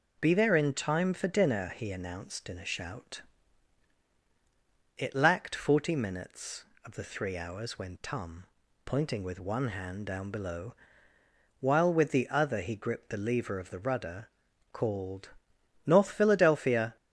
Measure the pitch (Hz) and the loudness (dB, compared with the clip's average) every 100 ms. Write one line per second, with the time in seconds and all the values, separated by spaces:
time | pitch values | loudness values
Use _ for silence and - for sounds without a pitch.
0 | _ _ 156 180 226 165 147 135 - 160 | _ _ 2 4 4 4 4 0 0 0
1 | 185 180 190 208 170 107 90 - 110 92 | 0 0 0 2 2 2 -4 -6 -8 -6
2 | 90 90 - - - 87 85 - 87 113 | -8 -8 -10 -12 -10 -10 -8 -8 -8 -12
3 | _ - - _ _ _ _ _ _ _ | _ -16 -16 _ _ _ _ _ _ _
4 | _ _ _ _ _ _ _ _ _ - | _ _ _ _ _ _ _ _ _ -8
5 | 131 135 156 185 - - - 147 156 156 | -6 4 4 4 -4 -6 2 2 2 -2
6 | 104 90 - - - - - _ - - | -2 -6 -10 -14 -12 -12 -16 _ -16 -12
7 | 104 - 101 87 85 92 117 - 92 90 | -12 -6 -4 -4 -6 -8 -8 -8 -10 -10
8 | - 135 85 85 - _ _ _ - 131 | -8 -6 -6 -12 -18 _ _ _ -4 -2
9 | 156 110 92 90 90 113 131 95 92 95 | -2 -4 -6 -6 -4 -2 -2 -4 -8 -6
10 | 98 95 98 107 95 85 101 - - - | -6 -6 -6 -6 -6 -6 -10 -16 -20 -20
11 | _ _ _ _ _ _ 127 147 175 165 | _ _ _ _ _ _ 2 4 4 4
12 | 147 135 120 139 151 110 90 104 - 113 | 4 2 2 0 2 0 -4 -4 -4 -4
13 | _ 104 104 123 107 95 90 92 117 127 | _ -4 0 0 -2 -6 -6 -6 -4 -4
14 | 85 90 117 _ _ _ _ - 117 101 | -6 -10 -14 _ _ _ _ -2 -2 -2
15 | 92 95 - - _ _ _ _ - 175 | -6 -8 -14 -20 _ _ _ _ 6 6
16 | 196 - 214 196 170 151 135 117 113 - | 6 2 4 8 6 6 2 2 0 -6
17 | _ | _